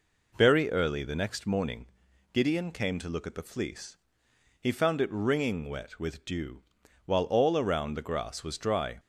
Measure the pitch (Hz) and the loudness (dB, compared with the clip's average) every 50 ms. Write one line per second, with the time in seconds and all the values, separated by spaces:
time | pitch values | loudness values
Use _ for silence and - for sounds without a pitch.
0 | _ _ _ _ _ _ _ - 113 123 143 160 151 - - 92 87 78 73 71 | _ _ _ _ _ _ _ 6 8 8 8 6 4 2 2 2 2 2 0 -2
1 | 69 65 73 82 98 104 - - - 104 98 98 92 76 60 58 60 - _ _ | -4 -4 -2 -2 -2 -2 -4 -6 -2 0 0 0 0 -2 -6 -10 -12 -20 _ _
2 | _ _ _ _ _ _ - 123 123 147 156 170 180 175 156 - 113 92 92 87 | _ _ _ _ _ _ 0 2 2 2 2 0 -2 -6 -4 -2 -2 -2 -2 -2
3 | 87 87 85 82 - - - 85 - - - 127 98 69 - - - - - _ | -4 -4 -4 -4 -6 -6 -10 -10 -12 -8 -6 -4 -4 -4 -6 -12 -16 -16 -18 _
4 | _ _ _ _ _ _ _ _ _ _ _ _ - 123 120 - 160 165 160 143 | _ _ _ _ _ _ _ _ _ _ _ _ -2 -2 0 2 2 0 2 2
5 | 131 - 104 104 104 123 143 151 143 127 98 85 73 71 71 67 - - - - | 0 0 0 0 2 2 2 2 0 0 -2 -2 -4 -6 -6 -8 -8 -10 -10 -6
6 | 82 82 78 78 _ - 90 85 76 64 64 60 _ _ _ _ _ - _ _ | -6 -6 -6 -6 _ -4 -4 -4 -4 -6 -8 -14 _ _ _ _ _ -20 _ _
7 | _ - 95 92 90 - 104 113 135 156 170 156 127 101 85 78 73 76 73 78 | _ 0 2 2 2 4 4 4 4 4 2 2 2 2 2 0 0 -2 -4 -6
8 | 73 - 82 73 57 57 - - - 80 76 - - 110 107 92 73 62 58 60 | -4 -2 -4 -4 -4 -6 -10 -10 -8 -8 -8 -4 -2 0 0 0 0 -2 -6 -10
9 | _ | _